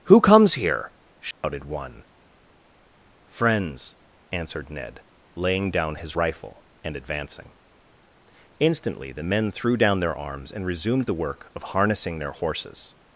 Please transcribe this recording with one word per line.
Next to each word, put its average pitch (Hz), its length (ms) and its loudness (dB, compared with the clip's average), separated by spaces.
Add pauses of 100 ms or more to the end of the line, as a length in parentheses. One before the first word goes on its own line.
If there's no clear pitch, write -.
"Who 220 140 12
comes 214 360 8
here?" 78 380 -4 (260)
shouted 71 440 -8
one. 67 420 -10 (1200)
"Friends," 101 680 -2 (360)
answered 78 400 -6
Ned, 65 320 -12 (320)
laying 95 340 0
down 80 260 -2
his 80 220 -8
rifle - 500 -4 (200)
and 76 100 -8
advancing. 73 560 -10 (1080)
Instantly 110 500 0
the 76 140 -8
men 104 260 0
threw 120 260 -2
down 101 240 4
their 82 160 0
arms 69 360 -10
and 98 120 -8
resumed 101 440 -2
the 90 100 -2
work 76 380 -6
of - 180 -12
harnessing 98 460 2
their 71 140 -6
horses. - 600 -6 (200)